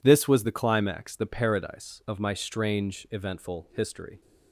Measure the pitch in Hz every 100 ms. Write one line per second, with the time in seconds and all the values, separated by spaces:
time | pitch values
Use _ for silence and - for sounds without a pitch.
0 | 131 147 - 135 104 - 117 110 101 80
1 | - - 104 - 117 101 85 - - -
2 | - 98 104 98 - 113 107 104 101 98
3 | - 104 98 92 - 87 - - 107 -
4 | - 104 _ _ _